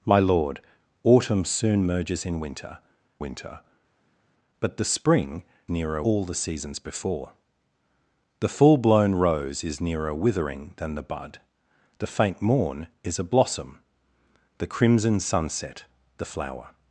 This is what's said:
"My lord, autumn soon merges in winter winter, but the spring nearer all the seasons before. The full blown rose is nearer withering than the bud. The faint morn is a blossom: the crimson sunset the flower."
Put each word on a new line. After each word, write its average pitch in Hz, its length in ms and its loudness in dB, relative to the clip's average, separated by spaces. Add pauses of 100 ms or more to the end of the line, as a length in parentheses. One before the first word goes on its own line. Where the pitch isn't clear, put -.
"My 101 140 6
lord, 85 420 2 (420)
autumn 113 420 6
soon 104 400 0
merges 90 400 -2
in 85 140 -4
winter 73 400 -12 (400)
winter, - 420 -12 (1000)
but - 180 -4
the 110 60 -2
spring 87 600 0 (240)
nearer 80 360 -2
all 104 220 0
the 87 100 -8
seasons 73 440 -8
before. 76 540 -8 (1040)
The 107 100 -2
full 151 280 6
blown 107 380 4
rose 78 480 0
is 78 160 -6
nearer 80 340 -4
withering 80 640 -2
than 78 180 -6
the 73 80 -8
bud. 71 360 -12 (600)
The - 80 -6
faint 101 340 0
morn 90 460 -2 (140)
is - 160 -6
a 95 60 -6
blossom: 87 580 -2 (760)
the 90 100 -4
crimson 113 540 4
sunset - 640 -4 (320)
the 85 80 -6
flower." 65 460 -10 (180)